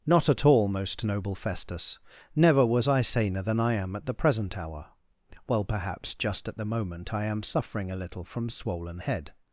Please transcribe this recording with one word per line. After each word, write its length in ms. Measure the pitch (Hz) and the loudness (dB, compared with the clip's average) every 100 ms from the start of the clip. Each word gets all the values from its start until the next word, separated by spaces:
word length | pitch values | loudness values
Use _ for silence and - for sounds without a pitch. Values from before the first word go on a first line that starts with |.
"Not 240 | - 185 175 | 4 4 4
at 160 | 127 147 | 4 6
all, 200 | 127 101 | 6 4
most 360 | 98 95 - | 0 -2 -2
noble 320 | 107 101 98 | -2 -2 -4
Festus. 640 | 98 107 87 - 87 - - - - - | -6 -4 -4 -4 -4 -4 -6 -16 -20 -6
Never 300 | 147 165 139 | 4 6 6
was 220 | 120 120 127 | 4 4 4
I 140 | 135 | 2
saner 420 | 120 123 104 95 | 2 2 0 0
than 160 | 95 113 | 0 0
I 140 | 117 | 2
am 220 | 110 92 | 0 -2
at 120 | 98 78 | -6 -6
the 80 | |
present 420 | 120 160 113 98 98 | 0 0 2 -4 -6
hour. 340 | 80 78 - _ _ _ _ - - | -8 -10 -14 _ _ _ _ -20 -2
Well, 160 | 113 | 0
perhaps 520 | 95 107 90 - - | 0 -4 -4 -6 -6
just 320 | - 113 95 - | -4 -2 -2 -6
at 100 | 107 | -6
the 80 | |
moment 480 | 107 113 95 85 90 | -4 -2 -4 -6 -6
I 120 | 107 | -4
am 180 | 107 107 | -2 -2
suffering 480 | 104 160 - 110 92 | -2 -2 -2 -6 -6
a 100 | 95 | -6
little 220 | 90 92 | -8 -10
from 260 | 87 120 117 | -8 -6 -4
swollen 500 | - 113 87 85 87 | -4 -4 -6 -6 -8
head. 360 | - 101 73 - _ | -6 -6 -6 -20 _